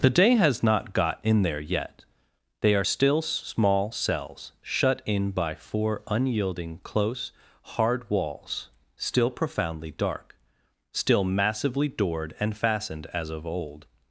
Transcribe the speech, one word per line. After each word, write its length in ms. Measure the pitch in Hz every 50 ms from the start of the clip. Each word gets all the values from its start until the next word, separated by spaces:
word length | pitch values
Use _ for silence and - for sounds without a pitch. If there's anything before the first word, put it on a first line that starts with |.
The 80 | - 175
day 220 | - 180 185 233
has 320 | 254 226 190 151 120 - -
not 300 | 113 110 98 - 95 -
got 260 | 98 85 82 80 -
in 220 | - 110 110 107 95
there 160 | 85 76 76
yet. 460 | 76 78 90 80 71 - - - _ _ _ _ _ _ _ _ _ _ _ _
They 120 | - 107 104
are 100 | 98
still 400 | 98 - - - 139 139 143 160
small 680 | 160 - - - - - - - 107 98 98 98 98 110
cells, 640 | - - - - 87 76 69 73 71 - - - _ _
shut 400 | _ - - - - 131 131 - _
in 240 | - 104 101 101 98
by 240 | 95 95 85 80 78
four 480 | - - - - 107 107 110 107 - -
unyielding, 760 | - 104 117 131 131 120 107 98 95 90 87 85 82 82 -
close, 500 | _ - - 110 104 110 127 - - - _ _ _ _ _ _
hard 460 | _ - - - 110 117 123 127 120 -
walls; 580 | 104 98 82 73 71 - - - - - - - _ _ _ _ _
still 360 | _ - - - 123 120 127
profoundly 600 | - - 170 139 - - 90 82 82 78 80 80
dark; 460 | 78 - 101 92 80 - - _ - _ _ _ _ _ _ _ _ _ _ _
still 320 | - - - - 120 104 95
massively 640 | 92 95 101 98 107 110 - - 139 120 139 147 143
doored 460 | - - 104 87 82 80 78 78 - -
and 160 | 107 110 107
fastened, 520 | - - 113 110 107 - - 80 78 76
as 240 | - - 85 80 78
of 160 | 80 78 78
old. 400 | 82 85 92 80 73 76 78 - _ _ _ _ _